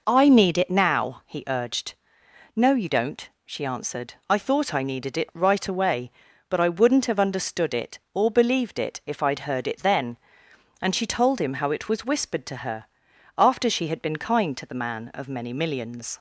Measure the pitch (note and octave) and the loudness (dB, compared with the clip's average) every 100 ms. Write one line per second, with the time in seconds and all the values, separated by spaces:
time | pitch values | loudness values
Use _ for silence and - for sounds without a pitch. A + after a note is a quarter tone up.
0 | - B3+ C#4+ B3 F#3+ E3 - F#3 F3+ C3+ | 4 6 8 8 6 2 2 2 2 2
1 | A2+ B2 _ D3 - C3 A#2+ - - - | -2 -8 _ -10 -4 -4 -4 -8 -10 -18
2 | _ _ _ - - - B3+ C4+ F3+ B2+ | _ _ _ -20 -10 2 2 2 0 0
3 | B2 F#3+ - _ - - C#3 B2+ - B2+ | -2 -6 -18 _ -18 -8 -6 -6 -8 -10
4 | A#2+ - - G3+ - C#4+ D4 D3 C3+ C3 | -12 -16 -2 -2 2 0 0 -2 -2 -4
5 | C3+ D#3+ - E3 F#3+ G3 - F#3 F#3+ B2 | -6 -6 -6 0 2 2 -2 -2 0 0
6 | B2 _ _ _ _ F3+ F3 E3+ A#3 C4 | -6 _ _ _ _ 0 0 4 6 6
7 | B3 G3+ G3 F#3+ - - D#3+ A#2+ - - | 2 0 0 0 -4 -2 -2 -2 -6 -16
8 | _ F#3+ A3 A3 A#3+ C4 A#3+ - A2 - | _ 0 2 4 2 0 -2 -4 -6 -6
9 | - D3 C#3+ C#3 C#3+ C3 B2+ - F#3+ F#3 | -12 -2 -2 -2 -2 -2 -2 -2 0 0
10 | A#2+ A#2+ _ _ _ - _ _ F#3 F3+ | -2 -10 _ _ _ -20 _ _ -4 -2
11 | A3+ - B3 C4+ C#3+ C3+ C#3+ D3 - A3 | -4 2 2 2 -2 -2 -2 -2 -2 -4
12 | A#3+ C#4+ - C3+ - B2+ A#2+ A2 - _ | -2 -4 -4 -8 -8 -8 -8 -8 -12 _
13 | _ _ _ - A3 B3+ A#3+ - D#3+ - | _ _ _ 4 4 4 -2 -2 -4 -4
14 | D#3 D#3 - A3+ F3+ C3 D#3 B2+ A#2 A2+ | -4 -6 0 0 0 -6 -8 -6 -6 -6
15 | A#2 - C3 C3 A#2+ B2+ E3 C3+ A#2 A#2+ | -10 -12 -8 -8 -6 -6 -4 -4 -8 -10
16 | A2+ - | -12 -12